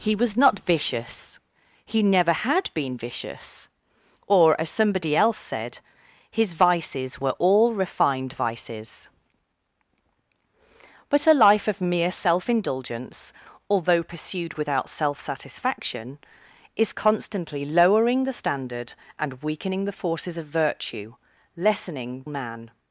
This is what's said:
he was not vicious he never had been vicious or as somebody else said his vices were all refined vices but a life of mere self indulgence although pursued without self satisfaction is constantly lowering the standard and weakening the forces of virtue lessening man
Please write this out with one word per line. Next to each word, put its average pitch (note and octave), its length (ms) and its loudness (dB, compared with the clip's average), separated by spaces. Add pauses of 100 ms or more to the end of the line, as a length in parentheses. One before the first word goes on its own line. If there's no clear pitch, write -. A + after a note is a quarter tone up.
he G#3+ 140 0
was G#3 200 0
not B3+ 260 2
vicious - 760 -4 (480)
he A3 160 0
never F#3 320 4
had D4 400 -2
been C3 240 -4
vicious - 720 -10 (560)
or E3+ 340 6
as E3 80 0
somebody F#3 480 0
else G#3 220 2
said A#2 420 -6 (520)
his G#3+ 220 0
vices E3 680 0
were C3+ 160 0
all G#3 360 4
refined C#3 600 0
vices A#2 760 -6 (2000)
but C#4+ 180 2
a D#4 80 8
life G#3+ 320 6
of F#3+ 180 -2
mere F3 240 2
self F3+ 400 0
indulgence C3 840 -4 (380)
although F3 320 2
pursued E3+ 540 -6
without C#3+ 340 -2
self C#3+ 300 -2
satisfaction C3+ 1000 -6 (580)
is A3 180 0
constantly F3 760 -2
lowering G#3 580 4
the B3+ 160 -4
standard B2+ 540 -4 (260)
and C3+ 240 -6
weakening F#3+ 400 -2
the G3 160 -6
forces E3 380 -4
of D#3+ 80 -6
virtue C#3+ 680 -4 (420)
lessening C#3+ 680 -4
man A#2+ 460 -8 (200)